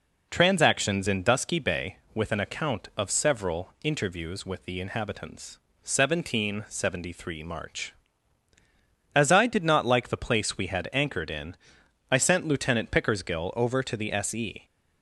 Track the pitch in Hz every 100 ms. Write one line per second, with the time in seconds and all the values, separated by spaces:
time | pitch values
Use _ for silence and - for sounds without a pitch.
0 | _ _ _ - 175 190 135 104 - 98
1 | 98 95 92 131 - 170 120 71 69 -
2 | _ 110 104 107 95 - 156 110 - -
3 | 98 - 151 123 95 82 92 _ 151 156
4 | 101 87 80 95 95 95 - 90 95 117
5 | 104 - 78 - - - _ _ - -
6 | 139 170 160 113 104 104 - - 98 90
7 | 87 85 - 78 80 80 - - - _
8 | _ _ _ _ _ _ _ _ _ _
9 | _ 143 147 185 240 220 165 151 110 123
10 | - - - 117 - - 92 92 85 131
11 | 143 92 80 76 73 - _ _ _ _
12 | _ 131 - 180 160 139 - 113 - 165
13 | - 104 - 82 87 - 120 131 127 104
14 | 107 101 - 110 110 - _ _ _ _